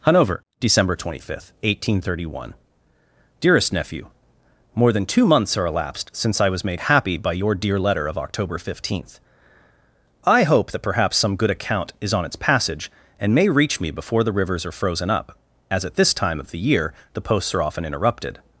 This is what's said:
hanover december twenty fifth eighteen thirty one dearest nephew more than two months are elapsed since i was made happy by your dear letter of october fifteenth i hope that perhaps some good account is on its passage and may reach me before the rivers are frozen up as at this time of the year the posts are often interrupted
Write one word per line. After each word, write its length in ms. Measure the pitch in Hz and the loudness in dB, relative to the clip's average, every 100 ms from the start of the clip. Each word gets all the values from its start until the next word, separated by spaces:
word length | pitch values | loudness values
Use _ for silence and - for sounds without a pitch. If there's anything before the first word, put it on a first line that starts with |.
hanover 360 | - 180 117 87 _ _ | 6 4 4 0 _ _
december 360 | 120 - 92 | 2 4 2
twenty 280 | 87 87 73 | 0 -6 -10
fifth 280 | - 80 - _ | -10 -10 -12 _
eighteen 400 | 110 104 - 98 | -2 -2 0 0
thirty 320 | 90 85 82 | 0 -4 -6
one 220 | 65 58 - _ _ _ _ _ _ _ _ | -10 -12 -16 _ _ _ _ _ _ _ _
dearest 320 | 175 156 - | 4 4 2
nephew 360 | 90 - 73 - _ _ _ _ _ _ | -2 -4 -10 -12 _ _ _ _ _ _
more 180 | - 120 | 2 4
than 140 | 104 | 4
two 220 | 95 - 226 | 0 2 4
months 280 | 147 98 - | 4 2 -2
are 100 | 87 | 0
elapsed 420 | 80 73 - - | -2 -4 -8 -12
since 300 | - 113 104 | -4 -2 2
i 80 | 98 | 0
was 160 | 92 | 0
made 240 | 98 87 - | -4 -4 2
happy 300 | 143 98 82 | 2 2 -2
by 140 | 90 | -2
your 200 | 87 104 | -2 -2
dear 240 | 98 101 98 | 0 0 0
letter 300 | 98 85 76 | 2 0 -2
of 100 | 73 | -4
october 400 | 69 - 92 85 | -6 -4 -4 -4
fifteenth 600 | - - - 95 - - _ _ _ _ _ _ _ _ _ _ | -8 -10 -6 -6 -6 -20 _ _ _ _ _ _ _ _ _ _
i 180 | - 240 | 2 4
hope 280 | 160 135 - | 6 4 2
that 100 | - | -4
perhaps 360 | 104 104 98 - | -2 0 0 2
some 180 | 107 | 0
good 160 | 98 110 | 0 0
account 420 | 92 - 104 - - | -2 -2 -4 -4 -8
is 140 | 101 | -2
on 100 | 101 | -2
its 100 | 78 | -2
passage 560 | - - 135 - 76 - _ _ _ | -2 2 2 0 -6 -12 _ _ _
and 160 | 104 | 2
may 140 | 123 202 | 4 4
reach 300 | 143 151 - | 2 0 -2
me 120 | 82 | -4
before 320 | 76 - 113 | -6 -2 0
the 80 | 113 | 2
rivers 340 | 101 90 90 | 0 -2 -2
are 60 | 87 | -6
frozen 400 | - 95 82 87 | -4 -4 -2 -2
up 260 | 107 - - _ _ _ | -2 -4 -20 _ _ _
as 160 | 95 | -4
at 120 | 92 - | -2 2
this 180 | 190 | 2
time 240 | - 92 78 | 2 -2 -2
of 100 | 73 | -8
the 100 | 82 | -6
year 340 | 117 110 78 - _ | 0 0 0 -8 _
the 80 | - | -10
posts 320 | - 104 - | -2 -2 0
are 80 | 92 | -2
often 240 | 76 - | -2 -4
interrupted 540 | 82 73 110 - 69 - _ _ | -6 -2 -2 -2 -10 -12 _ _